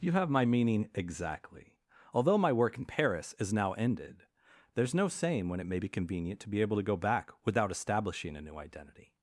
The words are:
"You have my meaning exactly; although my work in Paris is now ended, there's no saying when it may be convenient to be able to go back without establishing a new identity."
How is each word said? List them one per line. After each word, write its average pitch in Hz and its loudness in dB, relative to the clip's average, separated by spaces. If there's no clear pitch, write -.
"You 175 2
have 180 2
my 131 4
meaning 117 4
exactly; 82 -8
although 165 4
my 175 4
work 117 2
in 131 -6
Paris 104 -2
is 101 -2
now 101 2
ended, 92 -4
there's 123 0
no 190 2
saying 160 -2
when 90 -2
it 87 -6
may 90 0
be 92 -2
convenient 90 -4
to - -16
be 104 0
able 107 2
to 104 0
go 101 0
back 104 -2
without 107 2
establishing 95 -4
a 76 -10
new 76 -12
identity." 73 -16